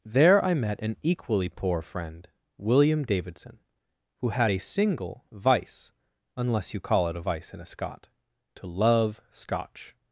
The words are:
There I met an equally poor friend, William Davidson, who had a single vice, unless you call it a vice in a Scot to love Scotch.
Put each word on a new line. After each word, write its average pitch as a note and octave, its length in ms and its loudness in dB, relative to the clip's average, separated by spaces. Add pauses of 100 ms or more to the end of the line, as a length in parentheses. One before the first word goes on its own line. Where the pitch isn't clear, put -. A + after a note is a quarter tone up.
There D#3 400 6
I F#3 120 2
met G#2+ 260 0
an A2 220 -2
equally A2+ 440 0
poor F2 360 -2
friend, E2+ 440 -10 (300)
William C#3+ 480 2
Davidson, F#2 540 -6 (580)
who B2 120 -2
had A2 220 2
a G2 100 0
single D3 720 -4
vice, A2 580 0 (460)
unless B2 360 -2
you G2+ 60 -4
call F2+ 300 2
it E2+ 80 -4
a E2+ 40 -6
vice E2+ 360 -6
in F2+ 80 -14
a E2+ 40 -14
Scot - 440 -10 (440)
to - 100 -14
love G#2+ 560 2 (100)
Scotch. - 640 -10 (160)